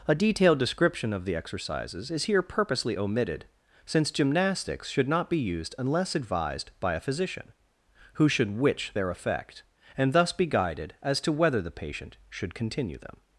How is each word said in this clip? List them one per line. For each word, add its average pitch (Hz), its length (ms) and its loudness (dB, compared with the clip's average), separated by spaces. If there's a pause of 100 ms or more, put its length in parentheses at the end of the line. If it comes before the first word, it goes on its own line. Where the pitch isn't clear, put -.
A 156 80 4
detailed 185 440 6
description 123 540 0
of 90 120 -4
the 92 100 0
exercises 82 720 -6
is 165 160 -2
here 196 160 4
purposely 131 560 -2
omitted, 101 480 -2 (400)
since 156 260 2
gymnastics 160 760 0
should 135 180 2
not 165 220 0
be 175 80 0
used 87 400 -2
unless 151 380 -2
advised 85 640 -4
by 92 140 0
a 78 60 -2
physician, - 540 -6 (600)
who 156 140 6
should 107 300 2
witch 131 360 0
their 92 160 0
effect - 540 -6 (340)
and 135 140 2
thus 170 200 4
be 185 140 0
guided 87 560 0
as 139 180 0
to 165 120 0
whether 147 280 2
the 85 100 -4
patient - 460 -10 (120)
should - 260 -8
continue 110 440 -4
them. - 220 -16 (200)